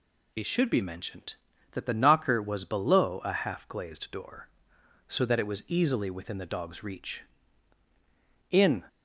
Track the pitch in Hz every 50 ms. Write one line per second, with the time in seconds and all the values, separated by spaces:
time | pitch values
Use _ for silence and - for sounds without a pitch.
0 | _ _ _ _ _ _ _ 110 104 - - - 262 233 - 123 101 90 82 87
1 | - - - 90 _ - - _ _ _ _ _ _ _ - 123 - - 117 110
2 | 123 143 156 160 - - 123 113 104 104 104 98 92 - 107 101 95 123 180 190
3 | 143 92 90 95 - 101 92 - - 107 92 - - _ - 107 90 82 78 76
4 | - - - 98 92 - - - - _ _ _ _ _ _ _ _ _ _ _
5 | _ _ - - 131 113 120 117 107 104 104 98 - - 170 175 175 147 135 110
6 | 101 95 92 95 - - 107 95 92 87 107 92 85 82 85 - - 104 95 -
7 | - - - - - _ _ _ _ _ _ _ _ _ _ _ _ _ _ _
8 | _ _ _ _ _ _ _ _ _ _ 180 185 202 180 127 92 - - _ _